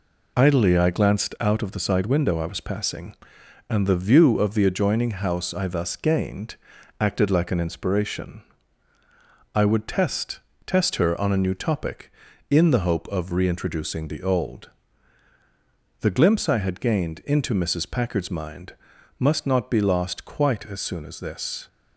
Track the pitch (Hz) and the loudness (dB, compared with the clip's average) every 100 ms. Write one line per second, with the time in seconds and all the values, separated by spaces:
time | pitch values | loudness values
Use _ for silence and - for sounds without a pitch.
0 | _ _ _ - 139 139 98 87 90 90 | _ _ _ 4 6 6 6 6 4 4
1 | 101 104 - - 107 107 98 101 - 92 | 4 4 -2 -4 -2 0 -2 -4 0 0
2 | 95 147 123 82 80 95 - 95 - - | 2 0 2 0 -4 -6 -8 -6 -6 -8
3 | 90 - - - - - _ 110 98 90 | -14 -16 -20 -20 -20 -20 _ 0 2 2
4 | 95 139 156 110 104 107 98 90 101 110 | 6 6 6 4 0 2 2 2 0 0
5 | 120 95 98 87 - 87 92 87 87 - | -2 -2 -2 -2 -4 -6 -4 -4 -6 -4
6 | 151 156 67 - 107 - _ - - _ | -2 -2 -4 -8 -12 -14 _ -20 -20 _
7 | 104 - 101 92 85 90 82 - 95 101 | -2 2 2 2 0 -2 -2 -4 -2 0
8 | 104 - - 107 _ _ _ _ _ _ | -2 -6 -12 -16 _ _ _ _ _ _
9 | _ _ _ _ _ 107 104 107 - - | _ _ _ _ _ 0 2 2 0 -2
10 | 180 - - - _ _ - 185 - - | -2 -4 -10 -12 _ _ -2 0 0 0
11 | 85 85 101 98 92 95 - 151 65 - | 0 0 0 2 0 -2 -4 -2 -4 -8
12 | - _ - _ _ 143 170 120 87 82 | -20 _ -20 _ _ 4 4 4 2 0
13 | - 98 87 90 92 85 90 80 76 82 | 0 -4 -2 0 0 0 -4 -6 -6 -8
14 | 78 78 92 90 65 62 - _ _ _ | -8 -6 -2 0 -2 -10 -20 _ _ _
15 | _ _ _ _ _ _ _ _ _ _ | _ _ _ _ _ _ _ _ _ _
16 | 110 95 170 220 - 120 95 92 123 104 | -2 4 4 4 0 0 -2 -2 -2 0
17 | 85 80 - 147 - 104 85 85 - - | -2 -6 -2 -2 0 -2 -2 -4 -6 -4
18 | 120 104 87 82 76 78 92 - _ - | -2 -4 -4 -8 -8 -12 -16 -20 _ -20
19 | _ _ 131 156 139 131 - 117 101 90 | _ _ 0 0 0 -2 0 0 2 0
20 | 90 - - - 143 110 - 98 - 90 | -2 -8 -14 -2 -2 -2 -6 -10 -8 -8
21 | 78 - 80 80 - - - _ _ | -10 -10 -10 -8 -10 -12 -16 _ _